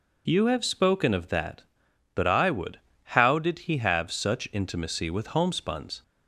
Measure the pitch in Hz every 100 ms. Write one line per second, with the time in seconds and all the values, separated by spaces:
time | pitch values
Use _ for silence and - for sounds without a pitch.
0 | _ _ - 175 226 247 - - 185 190
1 | 139 95 85 85 80 - _ _ _ _
2 | _ - 90 104 185 117 - - _ _
3 | - 135 120 156 160 170 - 151 110 85
4 | 85 - 101 113 - 104 92 87 82 -
5 | 82 90 - 156 180 170 - 80 - -
6 | _ _